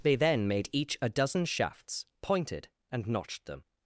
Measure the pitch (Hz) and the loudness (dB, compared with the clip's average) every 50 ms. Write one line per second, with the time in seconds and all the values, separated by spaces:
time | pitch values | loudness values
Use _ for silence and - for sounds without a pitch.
0 | - 151 139 120 151 160 156 117 101 101 101 101 98 - - 143 147 - - - | 4 4 4 6 4 4 4 4 2 2 2 0 0 0 -2 -2 -2 -2 -2 -2
1 | - 117 - - 135 139 - 185 175 160 - - 110 78 - - _ - - - | -2 0 2 2 0 2 2 0 0 0 0 0 -2 -2 -2 -10 _ -12 -12 -12
2 | - _ _ _ - - 196 185 170 - 90 73 - - _ _ _ _ - 123 | -12 _ _ _ -2 0 0 0 0 -4 -6 -8 -10 -14 _ _ _ _ -6 -4
3 | 101 107 117 101 82 - - - _ - 71 67 - _ _ _ _ | -2 0 -2 -2 -2 -4 -12 -14 _ -12 -12 -12 -14 _ _ _ _